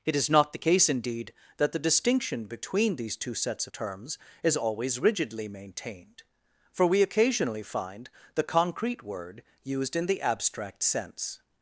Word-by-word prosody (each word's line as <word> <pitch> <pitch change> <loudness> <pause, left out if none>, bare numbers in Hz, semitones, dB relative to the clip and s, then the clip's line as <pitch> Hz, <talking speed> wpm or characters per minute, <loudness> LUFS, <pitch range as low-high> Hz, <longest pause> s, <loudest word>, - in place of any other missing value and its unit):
It 155 - -1
is 145 +1 +3
not 150 -1 +6
the - - -9
case, 175 +1 +6
indeed, 120 -4 -4 0.2
that 145 - +1
the 165 - -2
distinction 165 - +3
between 190 - -1
these 115 -6 -5
two - - -6
sets - - -1
terms 110 +7 -7 0.3
is 160 -2 +4
always 115 +3 -2
rigidly 115 - 0
maintained, 100 0 -12 0.5
for 180 - +4
we 195 +3 +5
occasionally 215 - +2
find 100 +4 -8 0.3
the 155 - +1
concrete 175 - 0
word 100 +1 -11 0.2
used 135 +1 -3
in 170 +1 -1
the 195 0 -1
abstract - - -1
sense. - - -1
145 Hz, 155 wpm, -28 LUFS, 110-175 Hz, 0.5 s, not